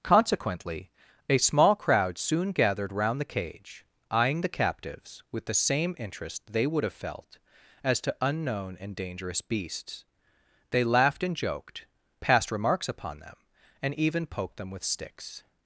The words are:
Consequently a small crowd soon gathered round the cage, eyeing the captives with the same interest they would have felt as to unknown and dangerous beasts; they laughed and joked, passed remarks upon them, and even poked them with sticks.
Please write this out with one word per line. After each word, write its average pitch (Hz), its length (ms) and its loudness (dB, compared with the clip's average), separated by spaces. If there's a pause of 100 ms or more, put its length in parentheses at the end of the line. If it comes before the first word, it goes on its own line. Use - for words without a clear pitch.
Consequently 92 840 2 (400)
a 139 80 6
small 160 380 6
crowd 98 420 2
soon 180 360 -2
gathered 101 380 2
round 107 300 0
the 147 100 -6
cage, - 540 -8 (240)
eyeing 127 320 2
the 180 80 -2
captives - 720 -4 (100)
with 113 140 -6
the 110 80 -4
same 156 460 0
interest - 540 -10
they 113 120 2
would 156 180 0
have 98 100 -4
felt - 440 -10 (460)
as 127 180 0
to - 260 -2
unknown 110 500 -4
and 98 180 -10
dangerous 90 460 -6
beasts; - 640 -6 (680)
they 123 120 2
laughed 123 380 4
and 185 140 -2
joked, - 500 -6 (340)
passed - 320 4
remarks 117 380 0
upon 78 300 -8
them, - 160 -18 (440)
and 139 140 -4
even 160 320 0
poked - 320 -6
them 95 140 -8
with 95 120 -10
sticks. - 600 -8 (220)